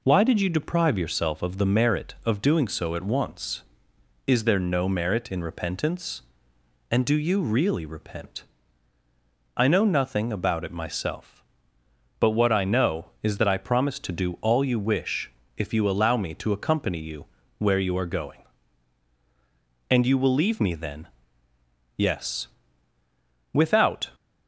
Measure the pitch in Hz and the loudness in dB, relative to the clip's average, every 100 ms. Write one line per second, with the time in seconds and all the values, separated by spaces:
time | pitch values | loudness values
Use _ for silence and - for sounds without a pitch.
0 | 127 156 220 220 196 160 - 170 165 104 | 6 4 6 2 2 0 -2 0 2 0
1 | 80 - 82 76 90 95 98 104 120 87 | -2 -2 -2 -2 -4 0 2 4 2 0
2 | - - 120 104 143 165 120 - 82 85 | -4 -6 -4 0 2 2 0 -2 -4 -4
3 | 95 131 90 - - - - _ _ _ | -2 -2 -4 -8 -12 -12 -14 _ _ _
4 | _ _ - 123 110 98 90 90 95 92 | _ _ 0 2 4 2 2 0 0 0
5 | 87 113 - 92 85 - 87 92 156 175 | 0 -2 -2 -6 -6 -4 -6 -2 -2 -4
6 | - - _ _ _ _ _ _ _ 123 | -8 -14 _ _ _ _ _ _ _ 0
7 | 127 151 151 196 135 113 185 113 78 78 | 2 0 2 0 2 2 2 -2 -6 -10
8 | - - - - - _ _ _ _ _ | -12 -14 -12 -18 -20 _ _ _ _ _
9 | _ _ _ _ _ - 131 180 220 160 | _ _ _ _ _ 0 2 4 2 0
10 | 131 104 117 101 90 82 82 85 80 - | 0 -2 -2 -2 0 -2 -4 -6 -6 -4
11 | 87 78 - _ _ _ _ _ _ _ | -6 -6 -16 _ _ _ _ _ _ _
12 | _ _ 110 110 117 107 95 117 113 80 | _ _ 2 4 2 2 2 2 2 -2
13 | - _ 110 104 104 95 - 123 139 - | -10 _ -4 0 0 0 0 0 0 -4
14 | - 87 90 87 110 123 139 117 101 98 | -8 -2 -2 -2 0 0 0 -2 0 -2
15 | - - - _ _ - 104 110 101 98 | -2 -8 -8 _ _ -8 -2 0 0 2
16 | 110 123 90 - 110 101 - 156 - 85 | 0 0 -4 -4 -2 -2 0 0 0 -4
17 | 80 76 - _ _ _ 104 98 95 90 | -6 -10 -14 _ _ _ 0 2 0 -2
18 | 90 87 73 - _ _ _ _ _ _ | -2 -4 -6 -14 _ _ _ _ _ _
19 | _ _ _ _ _ _ _ _ _ 127 | _ _ _ _ _ _ _ _ _ 2
20 | 123 131 131 131 196 220 95 80 78 73 | 4 2 4 2 0 0 0 0 -8 -10
21 | 78 _ _ _ _ _ _ _ _ - | -16 _ _ _ _ _ _ _ _ -2
22 | 98 82 - - - _ _ _ _ _ | -2 -2 -6 -10 -12 _ _ _ _ _
23 | _ _ _ _ _ 139 156 220 135 90 | _ _ _ _ _ 0 2 4 2 0
24 | - _ _ _ | -12 _ _ _